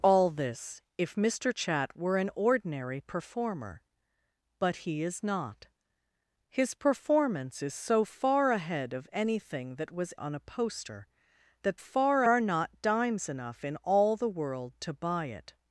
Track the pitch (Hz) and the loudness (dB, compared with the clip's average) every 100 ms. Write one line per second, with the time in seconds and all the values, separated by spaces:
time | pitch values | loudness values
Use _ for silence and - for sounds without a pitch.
0 | 196 190 180 151 131 117 - - _ - | 8 6 4 2 -4 -4 -12 -16 _ -4
1 | 175 - 220 - - - - 151 135 - | -4 0 0 0 -4 -2 0 0 0 -2
2 | 175 190 196 - 214 254 180 143 127 135 | 0 0 0 0 2 2 0 -6 -6 -8
3 | - 180 - 240 233 175 107 85 _ _ | -6 -8 -6 -4 -4 -4 -8 -12 _ _
4 | _ _ _ _ _ _ 180 170 180 151 | _ _ _ _ _ _ 0 0 -4 -2
5 | 170 - 208 196 123 - - _ _ _ | -2 -2 -4 -2 -4 -12 -20 _ _ _
6 | _ _ _ _ _ - 254 - 285 262 | _ _ _ _ _ -2 -2 2 2 2
7 | - 302 285 165 131 - 143 - - 220 | 4 4 4 -2 -6 -6 -6 -6 2 2
8 | 214 - 262 277 277 220 160 160 127 127 | 2 0 2 4 4 2 0 -4 -4 -6
9 | 143 196 220 220 - 139 127 127 156 175 | -6 -2 0 -2 -4 -8 -6 -8 -6 -4
10 | 175 - 147 147 - - 233 - - 104 | -6 -6 -8 -8 -8 -4 -4 -4 -12 -14
11 | 101 _ _ _ _ _ 196 185 - 269 | -16 _ _ _ _ _ -4 -4 -4 2
12 | 269 277 233 240 214 165 160 _ 214 220 | 4 6 6 4 4 0 -2 _ 0 0
13 | 240 214 - 135 120 120 143 151 - 202 | 0 -2 -4 -8 -8 -8 -8 -6 2 4
14 | 208 220 233 180 143 131 123 _ - 143 | 4 2 -2 -2 -4 -4 -8 _ -10 -6
15 | 170 175 147 101 - _ _ | -4 -2 -4 -10 -16 _ _